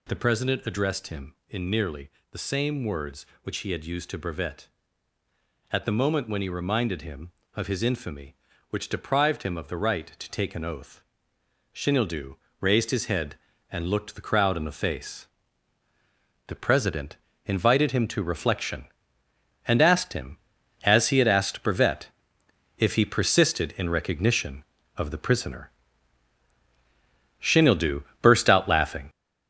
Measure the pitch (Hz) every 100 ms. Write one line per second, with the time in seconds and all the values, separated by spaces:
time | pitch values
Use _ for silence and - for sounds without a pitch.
0 | - 110 120 110 127 131 - 95 98 92
1 | - 76 69 _ _ 101 90 110 95 73
2 | 71 _ _ - - 139 147 147 113 85
3 | 73 71 - _ - - 101 82 78 87
4 | - 82 87 80 82 73 - _ _ _
5 | _ _ _ _ _ _ _ 101 - 107
6 | 139 156 117 101 95 90 90 113 120 85
7 | 78 69 87 _ _ - 95 92 117 127
8 | 90 71 69 _ _ _ _ 104 - 95
9 | - 135 151 139 98 85 76 87 107 95
10 | - - - - 98 85 80 73 - -
11 | _ _ _ _ _ _ _ - - 139
12 | 95 80 67 67 _ _ 98 107 113 123
13 | - 95 73 - _ _ _ 90 87 104
14 | - - - 107 98 85 78 - 95 69
15 | - - - _ _ _ _ _ _ _
16 | _ _ _ _ - - - 135 104 76
17 | 71 - _ _ - 98 117 135 147 127
18 | 113 - 85 82 123 104 - - 67 _
19 | _ _ _ _ _ _ - 120 160 180
20 | - 73 65 - _ _ _ _ - 110
21 | - 135 117 98 95 - - 95 117 71
22 | - _ _ _ _ _ _ _ 107 -
23 | 104 - 98 - 160 - 82 - 87 85
24 | - 76 107 - - 69 _ _ _ -
25 | 76 73 - 123 - 62 - _ _ _
26 | _ _ _ _ _ _ _ _ _ _
27 | _ _ _ _ - 160 156 87 80 71
28 | - _ 120 117 - 95 92 80 76 76
29 | 69 _ _ _